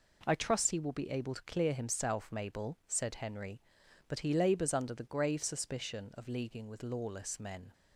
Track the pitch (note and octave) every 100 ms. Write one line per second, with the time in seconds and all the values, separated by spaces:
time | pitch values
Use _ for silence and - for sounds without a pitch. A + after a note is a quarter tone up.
0 | _ _ - D#3 - A3+ - E3+ D3+ C3+
1 | - C3+ C3 C3 - F3 D#3+ C3 A#2 -
2 | B2 G#2+ - A2 G2+ G#2 G#2+ E3 _ -
3 | A#2 - A2+ G#2 G2 G#2 _ _ - -
4 | _ C#3 D3+ D#3 F#3 F#3 D#3 C3+ B2+ A#2+
5 | A#2 C#3+ D3 D3+ - D3+ - C3 - A2
6 | G2 - A#2 B2 A#2 A#2 G#2+ A2 A#2+ A#2+
7 | A2+ G2 G2 - G#2 F#2 G2 - _